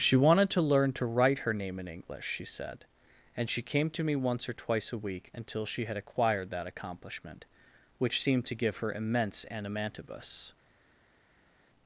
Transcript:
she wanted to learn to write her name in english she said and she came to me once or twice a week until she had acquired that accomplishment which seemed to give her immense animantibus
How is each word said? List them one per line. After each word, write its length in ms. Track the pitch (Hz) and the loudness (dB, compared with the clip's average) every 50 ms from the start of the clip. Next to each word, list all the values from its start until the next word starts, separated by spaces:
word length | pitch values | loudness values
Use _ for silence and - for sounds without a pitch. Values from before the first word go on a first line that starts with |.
she 140 | - - 135 | 4 6 6
wanted 340 | 127 135 151 170 190 202 196 | 8 8 8 8 8 6 4
to 140 | - 180 160 | 2 2 4
learn 300 | 147 143 139 139 135 127 | 6 6 6 4 4 2
to 120 | - 127 | 0 -2
write 340 | 117 113 123 123 135 139 135 | 0 4 4 4 4 4 2
her 140 | - 120 110 | 0 -2 -2
name 240 | 104 98 95 92 | 0 -2 -4 -6
in 100 | 95 92 | -6 -6
english 380 | 90 82 87 - - 73 - - | -8 -8 -10 -10 -10 -10 -8 -6
she 180 | - - - - | -6 -6 -6 -6
said 420 | - - - 69 73 - - - _ _ _ _ _ - - _ _ _ | -8 -8 -6 -8 -8 -10 -12 -18 _ _ _ _ _ -20 -20 _ _ _
and 100 | - 120 | -6 -4
she 140 | 113 - 127 | -2 -2 -4
came 300 | 113 - - 143 151 160 | -4 0 0 0 0 0
to 120 | - - 160 | -2 -2 -2
me 120 | 156 147 | 0 0
once 340 | 139 131 127 123 120 - - | 0 0 0 0 -2 -4 -8
or 40 | 117 | -8
twice 380 | - - - 117 110 - - | -8 -2 0 0 0 0 -4
a 60 | - | -6
week 320 | 110 107 101 95 90 - - - | -6 -4 -4 -6 -6 -8 -12 -12
until 300 | 117 113 - - 110 107 | -10 -10 -6 -4 -4 -4
she 200 | - - - 113 | -4 -4 -6 -4
had 120 | 104 107 | -4 -6
acquired 540 | 101 - - - - 117 113 107 98 92 92 | -8 -8 -4 0 2 4 4 4 2 -2 -4
that 160 | 90 87 85 | -6 -6 -6
accomplishment 800 | 90 - - - 92 87 - - 95 - - - 80 78 - - _ _ _ - - _ _ _ _ _ | -8 -10 -10 -10 -10 -10 -10 -12 -12 -12 -12 -12 -14 -14 -16 -20 _ _ _ -20 -20 _ _ _ _ _
which 240 | _ 123 117 - - | _ 0 0 0 2
seemed 240 | - 143 135 127 120 | 2 4 4 4 2
to 100 | - 120 | -2 -2
give 220 | 113 120 107 101 | 0 0 0 0
her 160 | - - 110 101 | 0 -4 -4 -2
immense 520 | 107 110 110 120 123 113 101 - - - - | -2 -2 0 2 2 2 0 -2 -6 -6 -6
animantibus 1000 | 113 110 101 101 104 107 107 107 - - - - - - - - - - - - - _ _ _ _ _ _ _ _ _ _ _ _ _ _ _ _ _ _ _ _ _ _ _ _ _ _ | -8 -8 -6 -4 -4 -2 -4 -4 -6 -8 -10 -10 -12 -12 -10 -10 -8 -8 -10 -12 -14 _ _ _ _ _ _ _ _ _ _ _ _ _ _ _ _ _ _ _ _ _ _ _ _ _ _